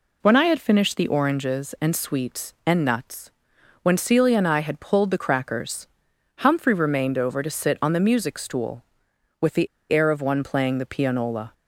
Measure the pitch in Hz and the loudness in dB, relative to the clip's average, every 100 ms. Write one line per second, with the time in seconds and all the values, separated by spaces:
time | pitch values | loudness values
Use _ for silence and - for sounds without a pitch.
0 | _ _ 202 247 339 320 - 208 196 - | _ _ 4 4 4 0 2 2 2 -2
1 | 175 147 139 139 135 131 139 - 156 165 | -2 0 0 -2 -2 -4 -8 -4 -4 -2
2 | - 139 127 - - _ - 175 139 120 | -4 -4 -4 -8 -14 _ 0 2 2 -2
3 | - - - _ _ _ _ _ 180 180 | -6 -20 -20 _ _ _ _ _ 0 0
4 | - 240 254 226 180 151 151 151 - 202 | 2 4 4 2 2 0 -2 -8 0 2
5 | 202 185 - 131 135 117 - - - _ | 2 -2 0 -2 -2 -8 -8 -12 -14 _
6 | _ _ _ - 262 330 269 190 151 143 | _ _ _ 0 2 2 0 2 0 0
7 | 131 131 127 135 147 - 151 - 151 170 | -2 -2 -2 -4 -6 -2 -2 0 0 2
8 | 202 247 156 - - 135 117 120 _ _ | 2 2 -2 -8 -6 -6 -6 -8 _ _
9 | _ _ _ _ 156 - 165 _ _ 156 | _ _ _ _ -2 0 -4 _ _ 0
10 | 156 147 135 139 135 139 131 131 131 - | 2 0 -2 -2 -2 -2 0 -2 -6 -4
11 | 135 127 117 113 110 _ | -2 -2 -4 -6 -10 _